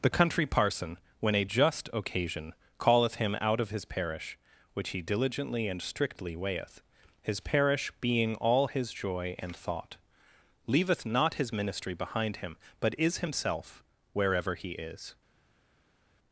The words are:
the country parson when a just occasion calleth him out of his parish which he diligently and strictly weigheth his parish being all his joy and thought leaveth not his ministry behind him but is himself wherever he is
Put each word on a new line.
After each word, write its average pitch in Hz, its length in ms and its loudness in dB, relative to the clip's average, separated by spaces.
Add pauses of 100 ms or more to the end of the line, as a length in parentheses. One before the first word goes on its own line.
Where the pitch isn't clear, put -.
the 131 80 4
country 165 380 4
parson 101 500 0 (220)
when 107 160 4
a 101 100 4
just 120 480 2
occasion 85 600 -4 (260)
calleth 120 360 6
him 104 260 0
out 110 180 2
of 104 100 -2
his 104 140 -4
parish - 540 -6 (340)
which - 180 -4
he 92 120 -4
diligently 120 680 -2
and 92 140 -4
strictly 90 560 -4
weigheth 90 420 -4 (420)
his - 200 -2
parish 143 580 2
being 117 360 2
all 127 320 4
his 131 280 -4
joy 90 460 -4
and 87 160 -6
thought - 400 -6 (720)
leaveth 175 360 2
not 131 300 2
his 123 180 -2
ministry 101 440 -2
behind 107 400 -2
him 85 220 -8 (220)
but 110 160 2
is 165 300 0
himself 92 640 -4 (260)
wherever 95 440 2
he 90 160 -8
is 82 440 -10 (1160)